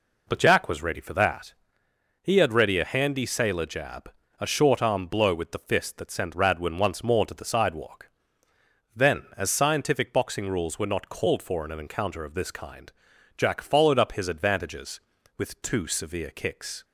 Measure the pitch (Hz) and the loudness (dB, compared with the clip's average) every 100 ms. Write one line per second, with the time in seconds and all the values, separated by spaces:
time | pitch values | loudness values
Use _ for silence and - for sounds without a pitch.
0 | _ _ _ 92 131 180 - 78 82 78 | _ _ _ 2 6 6 2 -4 -4 -6
1 | - 80 98 - - _ _ _ _ _ | -6 0 0 0 -16 _ _ _ _ _
2 | _ _ - 196 147 113 104 90 78 131 | _ _ 0 2 4 4 4 2 0 0
3 | 143 135 117 - 113 87 80 82 69 64 | -2 -2 -4 0 0 0 -4 -8 -10 -14
4 | - _ _ _ 104 - 147 120 117 98 | -16 _ _ _ -6 2 4 4 2 0
5 | 90 104 104 82 82 - - 90 - - | -2 2 2 2 -4 -10 -2 -2 -2 -14
6 | - - 90 87 95 82 85 85 101 85 | -10 -6 -6 2 2 2 -2 0 0 0
7 | 113 117 87 - - 117 101 80 62 - | 0 2 2 -4 -4 0 0 -2 -14 -18
8 | - _ _ _ _ _ _ _ _ 110 | -20 _ _ _ _ _ _ _ _ 2
9 | 139 90 - - 98 - 143 156 127 139 | 2 2 -6 -6 -2 2 2 2 0 -2
10 | 120 131 - - 98 92 82 - 101 98 | 0 0 0 -4 -2 -2 -2 -4 -2 -2
11 | - - 185 127 - 87 78 78 76 - | -4 -2 0 0 -2 -4 -4 -8 -8 -4
12 | 98 80 76 82 90 - 76 65 69 _ | -4 -6 -8 -6 -6 -8 -14 -16 -20 _
13 | _ _ _ - 113 - - 143 156 131 | _ _ _ -2 -2 -2 2 6 6 6
14 | 110 - 90 82 101 98 82 73 69 - | 2 0 -4 0 2 2 -2 -10 -12 -16
15 | _ _ _ - 101 - - 120 78 - | _ _ _ -8 -8 -6 -4 -4 -2 -6
16 | 80 85 73 - 92 - - - _ | -6 -8 -8 -6 -6 -6 -14 -14 _